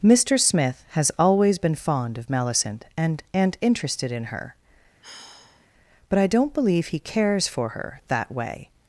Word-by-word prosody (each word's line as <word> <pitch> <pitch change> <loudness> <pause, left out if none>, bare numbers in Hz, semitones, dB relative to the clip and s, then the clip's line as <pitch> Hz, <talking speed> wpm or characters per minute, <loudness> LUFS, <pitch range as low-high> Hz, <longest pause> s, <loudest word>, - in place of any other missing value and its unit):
"Mister 245 +4 +6
Smith 155 - +3
has 155 -3 +2
always 195 +2 +4
been 165 -3 0
fond 125 -6 -3
of 115 0 -11
Mellicent, 120 -4 -1
and, 160 -2 -2
and 190 -1 +2
interested 150 - -1
in 120 -1 -6
her. 115 - -10 1.5
But 195 - +2
I 195 -1 +4
don't 260 +8 +1
believe 180 - +1
he 165 - -5
cares 205 -1 0
for 120 -3 -4
her, - - -11
that - - -2
way." - - -8
170 Hz, 155 wpm, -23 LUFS, 130-205 Hz, 1.5 s, Mister